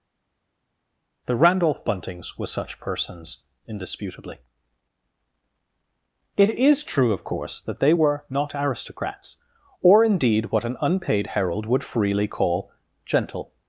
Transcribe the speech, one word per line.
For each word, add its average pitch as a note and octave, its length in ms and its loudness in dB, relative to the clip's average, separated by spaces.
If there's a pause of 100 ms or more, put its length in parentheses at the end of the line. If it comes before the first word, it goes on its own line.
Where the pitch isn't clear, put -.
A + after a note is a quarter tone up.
(1200)
The B2 120 0
Randolph E3+ 480 2
Buntings F#2 520 -6
were A2 100 -4
such - 340 -6
persons F2+ 600 -6 (220)
indisputably. G2 760 -8 (2000)
It G3+ 140 4
is C4+ 340 4
true B2 300 2
of F#2 100 -4
course - 380 -6
that - 200 -6
they D3 140 6
were D3+ 380 2
not C#3 240 -4
Aristocrats, - 840 -6 (460)
or G3+ 200 8
indeed B2 440 2
what G#2+ 180 -2
an B2 160 -4
unpaid C#3+ 480 0
herald F#2+ 380 -2
would B2+ 180 0
freely G2+ 440 0
call F#2 420 -2 (340)
"gentle." G2+ 480 -4 (160)